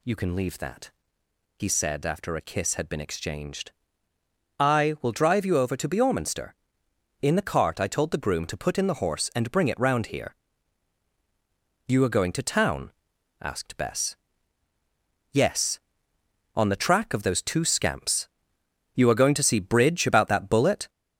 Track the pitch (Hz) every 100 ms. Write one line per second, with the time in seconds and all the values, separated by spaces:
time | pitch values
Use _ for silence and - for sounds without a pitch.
0 | 123 110 92 90 92 - 67 60 - _
1 | _ _ _ _ _ _ 101 - 82 73
2 | 80 78 - 80 - - 85 - 80 78
3 | 73 - 85 73 73 71 - _ _ _
4 | _ _ _ _ _ - 143 151 151 151
5 | 120 110 160 202 190 156 127 135 151 190
6 | 262 135 76 - 57 _ _ _ _ _
7 | _ _ 143 175 - 143 - - 101 -
8 | 160 160 107 85 82 - - 185 190 -
9 | 90 73 - 120 117 196 143 - 127 123
10 | 104 73 - _ _ _ _ _ _ _
11 | _ _ _ _ _ _ _ _ - 131
12 | 131 107 90 - - 214 208 71 - _
13 | _ _ _ _ 76 - - - 67 -
14 | - - _ _ _ _ _ _ _ _
15 | _ _ _ 139 113 - - - _ _
16 | _ _ _ _ _ - 104 98 - 185
17 | 220 113 101 87 - 160 165 - 85 69
18 | - - - _ _ _ _ _ _ -
19 | 120 113 135 147 - 113 92 117 135 175
20 | 131 110 104 101 95 110 151 208 - _
21 | _